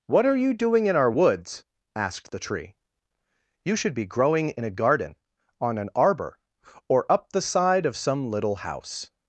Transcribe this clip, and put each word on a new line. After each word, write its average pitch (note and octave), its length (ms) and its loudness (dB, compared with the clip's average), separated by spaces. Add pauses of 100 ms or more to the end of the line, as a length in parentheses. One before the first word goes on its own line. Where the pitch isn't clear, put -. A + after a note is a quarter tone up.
"What G#3+ 180 4
are C#4 100 2
you C4 180 0
doing A3+ 340 2
in F#3+ 80 2
our C3 160 4
woods?" A2+ 560 0 (280)
asked G2+ 380 -6
the F#2+ 80 -10
tree. F#2 360 -8 (880)
"You G3+ 120 -2
should G#3 200 -4
be A2+ 120 -4
growing D3+ 440 2
in A#2+ 140 -8
a A2+ 60 -4
garden, A2 460 0 (440)
on A#2 180 -2
an G2+ 180 -6
arbor C3+ 420 0 (500)
or B2+ 220 2
up - 220 0
the F#3+ 100 -2
side F#3 440 0
of B2+ 120 -2
some C#3 340 -2
little G#2 260 -2
house. - 520 -12 (200)